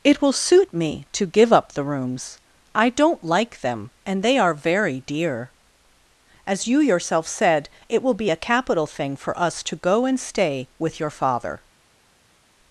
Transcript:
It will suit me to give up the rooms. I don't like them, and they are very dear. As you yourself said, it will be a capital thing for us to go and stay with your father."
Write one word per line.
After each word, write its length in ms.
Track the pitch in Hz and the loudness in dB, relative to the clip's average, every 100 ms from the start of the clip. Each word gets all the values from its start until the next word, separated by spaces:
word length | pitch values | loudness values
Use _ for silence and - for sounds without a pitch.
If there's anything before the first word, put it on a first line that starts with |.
It 160 | 285 285 | 4 4
will 140 | 285 | 2
suit 400 | 254 - 359 381 | 0 4 4 4
me 320 | 170 160 139 - | -2 -4 -4 -10
to 160 | - 190 | -6 0
give 260 | 208 233 | 4 6
up 200 | 175 - | 6 4
the 100 | - | -6
rooms. 560 | 139 143 127 127 - - _ _ _ | -4 -4 -4 -8 -12 -18 _ _ _
I 160 | 214 240 | 0 0
don't 340 | 247 311 320 | 2 2 0
like 380 | 165 175 226 - | 0 0 -2 -4
them, 300 | 127 113 104 _ | -6 -6 -10 _
and 200 | - 190 | -6 -2
they 160 | 214 269 | 0 2
are 160 | 180 | 2
very 460 | 147 165 185 202 131 | 0 -2 0 -2 -4
dear. 500 | 127 147 170 120 123 _ _ _ _ _ _ _ _ _ - | -8 -4 -4 -4 -10 _ _ _ _ _ _ _ _ _ -8
As 200 | 190 226 | -6 0
you 120 | 269 | 2
yourself 480 | 285 175 - 170 160 | 4 2 2 -2 -2
said, 420 | - 196 156 143 - _ | 0 2 2 -2 -20 _
it 140 | 226 | -2
will 140 | 254 | 0
be 160 | 208 214 | -2 -2
a 140 | 160 | -2
capital 440 | - 240 254 180 151 | 0 -2 0 -2 -2
thing 300 | - 143 139 | -4 -6 -6
for 200 | - - | -8 -2
us 240 | 175 - | -4 -4
to 120 | - | -10
go 300 | 170 180 214 | -4 0 0
and 120 | 254 262 | 0 -2
stay 520 | - - 175 135 123 _ | -4 -2 -2 -2 -10 _
with 220 | 160 - | -6 -4
your 100 | 151 | -8
father." 520 | - 135 120 87 73 _ _ _ _ _ _ _ _ _ _ _ | -2 0 0 -4 -12 _ _ _ _ _ _ _ _ _ _ _